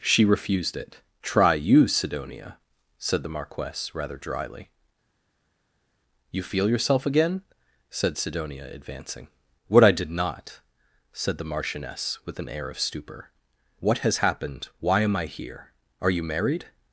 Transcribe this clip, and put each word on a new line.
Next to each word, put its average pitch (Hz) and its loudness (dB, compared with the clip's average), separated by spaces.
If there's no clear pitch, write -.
She - 4
refused 98 2
it. - -10
'Try 90 4
you, 101 6
Sidonia,' 67 -6
said - -2
the 78 -8
Marquess, 73 -8
rather 71 -6
dryly. 69 -8
'You 92 -4
feel 95 0
yourself 120 2
again?' 160 2
said - -2
Sidonia, 73 -6
advancing. 71 -12
'What 113 10
I 104 10
did 80 -4
not!' 87 -6
said 80 -4
the 78 -8
Marchioness, 76 -6
with - -8
an - -8
air 71 -8
of 67 -12
stupor. - -8
'What 104 0
has - 0
happened? 76 -2
Why 92 2
am 104 2
I 85 -2
here? - -14
Are 95 4
you 87 0
married? 95 -2